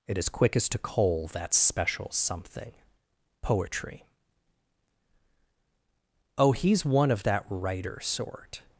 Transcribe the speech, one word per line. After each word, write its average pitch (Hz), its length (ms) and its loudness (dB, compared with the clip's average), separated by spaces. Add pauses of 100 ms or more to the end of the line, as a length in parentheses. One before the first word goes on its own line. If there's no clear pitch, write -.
It 101 100 -2
is 90 120 -2
quickest - 440 2
to - 40 -4
coal 85 500 0
that 85 260 -4
special - 580 0
something - 640 -6 (680)
poetry" - 640 -4 (2250)
"Oh, 139 140 6
he's 185 340 2
one 139 260 4
of 104 140 0
that 101 260 2
writer 92 520 -4
sort." - 640 -8 (180)